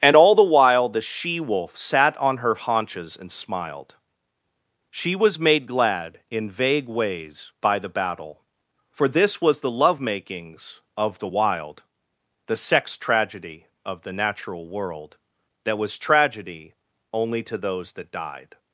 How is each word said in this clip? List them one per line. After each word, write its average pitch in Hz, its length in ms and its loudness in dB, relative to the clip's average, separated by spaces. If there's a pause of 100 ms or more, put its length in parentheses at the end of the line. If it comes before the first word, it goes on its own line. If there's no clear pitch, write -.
And 143 140 6
all 175 180 10
the 220 100 8
while 127 460 6
the 110 120 -2
she 170 380 -8
wolf 101 380 -4
sat 147 400 2
on 135 200 -2
her 120 180 0
haunches 107 600 -4
and 92 160 -16
smiled. 80 640 -8 (920)
She - 260 -4
was 190 240 2
made 156 280 2
glad 104 520 -2 (100)
in 110 200 -6
vague 131 380 -2
ways 95 640 -6 (100)
by 104 180 2
the 92 100 -8
battle, 85 520 -6 (500)
for 143 160 0
this 175 340 0
was 156 200 2
the 135 80 -2
love 143 320 2
makings 95 840 -8 (140)
of 107 240 -4
the 101 80 -6
Wild, 90 580 -2 (640)
the 113 80 0
sex - 420 -2
tragedy 98 720 -4 (180)
of 92 180 -10
the 95 100 -10
natural 98 540 -6
world 85 500 -10 (460)
that 110 140 -2
was 107 200 -4
tragedy 107 760 -2 (380)
only 113 300 -2
to 113 140 -8
those 92 360 -6
that 85 180 -16
died. 73 460 -12 (180)